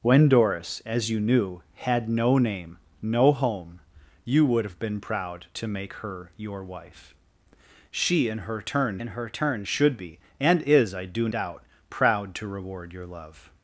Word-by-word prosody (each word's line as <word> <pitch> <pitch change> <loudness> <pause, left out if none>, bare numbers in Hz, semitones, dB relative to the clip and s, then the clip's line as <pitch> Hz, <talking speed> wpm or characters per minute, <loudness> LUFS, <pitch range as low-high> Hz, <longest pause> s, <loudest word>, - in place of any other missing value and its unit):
When 135 +6 +7
Doris, 110 -10 +3
as 115 0 -2
you 110 - 0
knew, 105 -5 +1
had 120 -2 -1
no 115 +4 +3
name, 95 -8 -2 0.3
no 120 +6 +5
home, 100 - -3 0.4
you 145 +5 +4
would 115 -3 +1
have 90 -4 -11
been 105 -2 -4
proud 90 -5 -6
to 115 - -6
make 100 -2 -6
her 90 -4 -10
your 100 -3 -9
wife; 90 -2 -16 0.8
she, 170 -8 +2
in 110 0 -5
her 110 -1 -7
turn 125 -5 -1
in 115 - -7
her 115 0 -8
turn, 130 -8 -2
should 145 +7 +2
be, 85 -3 -14 0.2
and 165 +3 +4
is, 135 -9 +5
I 90 0 -6
do 115 +5 -2
doubt, 115 +1 -5 0.3
proud 100 -4 +2
to 105 - -7
reward 95 -3 -10
your 90 -1 -11
love. 80 -3 -16
110 Hz, 170 wpm, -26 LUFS, 95-120 Hz, 0.8 s, When